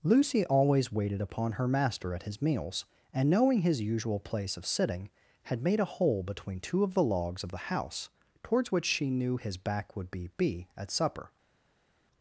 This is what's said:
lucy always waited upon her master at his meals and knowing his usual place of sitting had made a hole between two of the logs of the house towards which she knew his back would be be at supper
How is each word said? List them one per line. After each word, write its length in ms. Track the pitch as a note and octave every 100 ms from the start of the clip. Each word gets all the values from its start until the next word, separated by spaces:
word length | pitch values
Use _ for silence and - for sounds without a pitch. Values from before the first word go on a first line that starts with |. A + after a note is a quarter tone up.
lucy 400 | D3+ B3+ C#4+ A#3 F3+
always 440 | C3+ C#3+ C#3 B2+
waited 300 | G#2+ G2+ G2+
upon 320 | G#2 - A2+
her 140 | G#2+ B2+
master 480 | C3+ C3+ - F2+
at 80 | F2
his 180 | - G#2
meals 440 | D#3 B2 D#2+ - - _ _
and 160 | - D3+
knowing 320 | F#3+ C4 B3
his 200 | E3+ C#3
usual 380 | G#2 A2+ A2+ G2+
place 380 | - A2 G2 -
of 80 |
sitting 460 | - - G3 F2+ G2+ _ _ _
had 180 | - A#2
made 180 | D3 G#3+
a 140 | G3
hole 300 | - E3+ G2+
between 360 | F2+ G2+ - F#2
two 240 | - F3+
of 120 | G3+
the 80 | F#3
logs 400 | C#3 F#2 F2 F2+
of 80 | F2+
the 160 | - -
house 420 | F3 - - - _ _ _
towards 320 | - A#3+ B3
which 140 | F3+ -
she 240 | - C#3
knew 260 | C3 B2+
his 240 | B2+ A2 F#2
back 380 | - G#2 - G#2
would 160 | F2+
be 180 | F#2 F2 -
be 300 | F#2 F2 F2+ -
at 140 | G#2
supper 400 | - D3+ - - _ _ _ _ _ _ _ _ _